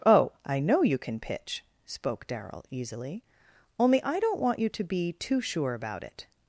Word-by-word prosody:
"Oh, 220 -2 +9
I 140 -1 0
know 140 - +5
you 135 - +5
can 115 -3 -6
pitch," - - -6 0.2
spoke - - -5
Darrell - - -8
easily, 130 - -7 0.6
"only 255 +2 +7
I 290 +7 0
don't 440 -2 +2
want 245 -2 +2
you 225 0 +1
to 215 - -4
be 175 -1 -1
too 260 +9 0
sure 150 - -1
about 110 -3 -6
it. - - -13
175 Hz, 185 wpm, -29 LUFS, -, 0.6 s, Oh